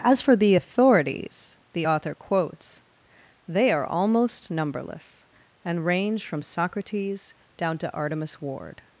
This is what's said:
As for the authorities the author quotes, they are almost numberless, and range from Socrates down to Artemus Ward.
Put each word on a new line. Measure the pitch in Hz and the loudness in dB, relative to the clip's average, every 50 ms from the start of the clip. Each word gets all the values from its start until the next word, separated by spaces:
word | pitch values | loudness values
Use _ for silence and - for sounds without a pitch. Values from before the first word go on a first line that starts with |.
| - | 4
As | 233 269 262 | 4 2 4
for | - - 254 | 6 4 4
the | 196 214 208 190 | 6 6 6 6
authorities | 175 - - - - 254 269 233 175 139 139 - - - - - - - - - _ _ _ - | 4 2 0 2 4 6 6 6 6 4 0 -4 -6 -10 -12 -14 -18 -20 -20 -20 _ _ _ -6
the | 175 160 | -2 0
author | 160 156 151 - 156 143 | 0 0 0 -2 -6 -8
quotes, | _ - - 196 190 165 139 165 - - - - - _ _ _ _ _ _ _ _ _ _ _ _ _ | _ -4 0 0 0 0 -2 -6 -14 -18 -18 -18 -20 _ _ _ _ _ _ _ _ _ _ _ _ _
they | - 165 190 247 254 | -2 0 2 4 4
are | 170 147 - | 2 2 0
almost | - - 170 190 214 226 233 240 233 - - - - | -2 0 0 2 2 4 2 2 0 -2 -6 -6 -4
numberless, | 170 160 156 147 131 127 131 - - - - - - - _ _ _ _ _ _ _ _ _ | -4 -2 -2 -2 -4 -6 -8 -10 -14 -14 -16 -20 -20 -20 _ _ _ _ _ _ _ _ _
and | 180 170 170 160 | -4 -4 -2 0
range | 175 175 185 196 208 220 214 - | 0 0 0 0 -2 -2 -4 -6
from | - 170 151 | -6 -6 -6
Socrates | 139 - - 170 170 185 - 208 190 - 214 208 196 196 196 196 - - - _ _ _ _ | -6 -6 -4 -4 -4 -2 -4 -8 -8 -4 -6 -4 -4 -4 -6 -8 -12 -20 -20 _ _ _ _
down | - 170 165 160 156 | -6 -4 -4 -4 -4
to | - - - | -6 -6 -4
Artemus | 160 151 151 156 156 156 151 - - | -4 -4 -4 -4 -4 -6 -6 -8 -8
Ward. | 151 139 135 - 85 78 - - _ _ _ _ | -8 -8 -8 -10 -12 -14 -16 -18 _ _ _ _